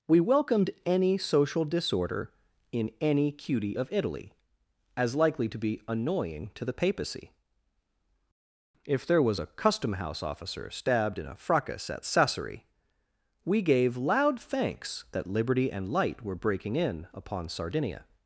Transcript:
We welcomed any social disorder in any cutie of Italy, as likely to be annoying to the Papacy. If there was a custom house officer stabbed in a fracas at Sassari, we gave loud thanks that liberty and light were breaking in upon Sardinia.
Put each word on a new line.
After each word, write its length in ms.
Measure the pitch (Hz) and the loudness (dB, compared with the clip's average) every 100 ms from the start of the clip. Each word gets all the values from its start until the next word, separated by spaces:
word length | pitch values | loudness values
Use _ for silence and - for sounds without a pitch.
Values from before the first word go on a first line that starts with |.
| - | 6
We 120 | 170 | 4
welcomed 520 | 175 277 294 220 185 - | 6 2 4 4 2 0
any 320 | 170 185 185 190 | 0 2 4 2
social 460 | - 147 143 165 | 2 4 4 0
disorder 720 | 156 170 - 98 87 101 104 _ _ _ _ | 0 0 0 0 0 -4 -8 _ _ _ _
in 200 | 120 110 _ | -4 -4 _
any 320 | 151 143 147 | 2 2 2
cutie 480 | 143 - 127 101 - | -2 -2 -2 -2 -4
of 140 | 131 | -2
Italy, 420 | 202 120 67 - _ _ _ _ _ _ - | -2 -2 -6 -10 _ _ _ _ _ _ -2
as 180 | 123 | -2
likely 340 | 139 160 156 113 | 2 2 2 -4
to 100 | 113 | 0
be 220 | 107 110 - | -2 -4 -4
annoying 640 | 113 123 190 92 76 101 | -2 -2 -2 -4 -6 -10
to 100 | - | -6
the 80 | 120 | -6
Papacy. 600 | - 180 196 87 - - _ _ _ _ _ _ _ _ _ _ _ _ _ _ _ - | 0 0 0 -6 -8 -16 _ _ _ _ _ _ _ _ _ _ _ _ _ _ _ -4
If 180 | 135 | -2
there 160 | - 170 | 2 4
was 200 | 123 95 | 4 0
a 80 | 78 | -6
custom 480 | - 185 - 120 | 0 0 0 -4
house 280 | 98 80 78 | -4 -6 -6
officer 480 | 78 73 - - 50 | -6 -6 -10 -10 -10
stabbed 480 | - - 120 107 98 | -6 0 2 0 -4
in 80 | 69 | -10
a 80 | |
fracas 560 | - - 160 - 60 - | -10 0 0 0 -8 -8
at 120 | 76 | -8
Sassari, 600 | - - 147 - 60 52 _ _ _ _ _ _ _ _ | 0 2 2 0 -8 -10 _ _ _ _ _ _ _ _
we 180 | 165 214 | 0 0
gave 340 | 175 127 123 123 | 4 4 4 2
loud 440 | 135 233 294 254 | 0 2 2 0
thanks 640 | - 269 139 - - - - | -4 -2 -2 -4 -10 -12 -6
that 140 | 95 87 | -6 -2
liberty 440 | 104 117 127 131 | 0 2 2 2
and 160 | 98 95 | -2 -2
light 340 | 160 135 - | 0 -2 -4
were 120 | 104 | -6
breaking 420 | 90 110 98 104 127 | -2 0 -2 -2 -2
in 300 | 160 82 87 | -2 -4 -10
upon 340 | - - 95 82 | -14 -8 -6 -6
Sardinia. 580 | - 85 151 123 62 - _ | -6 -4 -2 -4 -6 -14 _